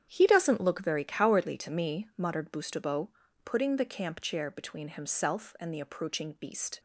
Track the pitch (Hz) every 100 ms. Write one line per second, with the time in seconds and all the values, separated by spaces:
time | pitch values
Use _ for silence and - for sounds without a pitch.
0 | _ - 381 392 - 240 185 170 180 151
1 | 143 - 214 202 156 139 - 160 165 156
2 | 220 - 175 156 156 151 - 156 151 143
3 | 196 _ _ _ - 233 277 277 - -
4 | 175 165 - 165 147 - - 156 151 -
5 | 147 - 147 196 - - 170 156 143 -
6 | 160 - 156 147 139 - - -